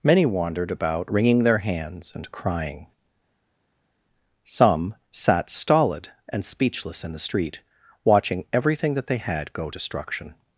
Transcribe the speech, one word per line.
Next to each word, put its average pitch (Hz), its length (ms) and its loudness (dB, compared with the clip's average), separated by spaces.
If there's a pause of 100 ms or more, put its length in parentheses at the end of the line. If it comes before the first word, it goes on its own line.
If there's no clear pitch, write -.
Many 170 220 6
wandered 87 460 -2
about 82 420 -4
wringing 120 320 4
their 113 140 4
hands 85 580 -6
and - 160 -12
crying; 78 560 -6 (1600)
some 95 500 4 (160)
sat - 400 2
stolid 139 600 2 (220)
and 101 140 -4
speechless - 580 -2
in 82 80 -8
the 78 60 -6
street 85 440 -2 (420)
watching 101 500 4
everything 147 400 0
that 135 140 -4
they 127 100 -2
had 78 340 -6
go 78 200 -8
destruction. - 640 -6 (240)